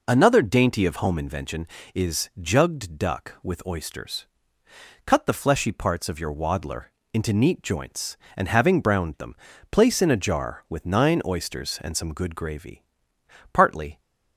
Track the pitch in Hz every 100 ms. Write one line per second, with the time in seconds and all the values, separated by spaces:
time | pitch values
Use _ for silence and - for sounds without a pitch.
0 | - 123 208 240 117 123 123 107 90 -
1 | 98 82 71 69 - 80 82 - - 95
2 | 90 78 - - 80 120 175 156 85 76
3 | 90 60 - - - 87 92 82 - -
4 | - - - _ _ _ _ - - -
5 | - 294 - - 143 139 117 - 101 85
6 | - 80 80 73 80 92 71 60 - _
7 | _ 110 117 104 143 - - 85 65 -
8 | - - - - 98 113 143 180 110 101
9 | 82 73 58 - - - _ - 240 -
10 | 175 113 104 78 60 - _ 82 87 101
11 | 147 165 - 87 - 64 69 - - 82
12 | 82 78 90 80 80 76 - - _ _
13 | _ _ _ - - - 185 - 73 -
14 | _ _ _